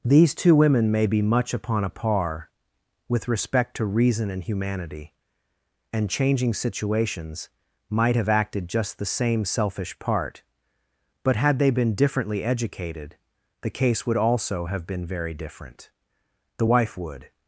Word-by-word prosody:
These 145 +5 +7
two 170 -2 +6
women 140 -8 +5
may 110 0 +3
be 105 0 +1
much 120 +4 +1
upon 110 -3 -2
a 95 - -2
par, 85 -9 -2 0.6
with 120 -1 -1
respect 120 +2 0
to 110 - -1
reason 110 0 +1
and 95 -1 -6
humanity; 90 -6 -6 0.8
and 110 -2 -1
changing 130 -1 +1
situations, 105 -9 -3 0.4
might 115 +3 +2
have 115 -4 0
acted 105 -3 +1
just 110 +2 -3
the 100 - -5
same 115 +1 0
selfish 100 -1 -3
part; - - -3 0.8
but 130 -1 +2
had 145 +3 +2
they 140 -1 +5
been 120 -3 +1
differently 115 -4 0
educated, 95 -11 -4 0.5
the - - -3
case 125 -2 0
would 115 -1 +1
also 110 -6 0
have 90 -1 -6
been 90 -2 -5
very 85 -2 -5
different. 80 0 -13 0.7
The 115 - +1
wife 115 -2 +3
would 80 -7 -10
110 Hz, 150 wpm, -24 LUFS, 95-120 Hz, 0.8 s, These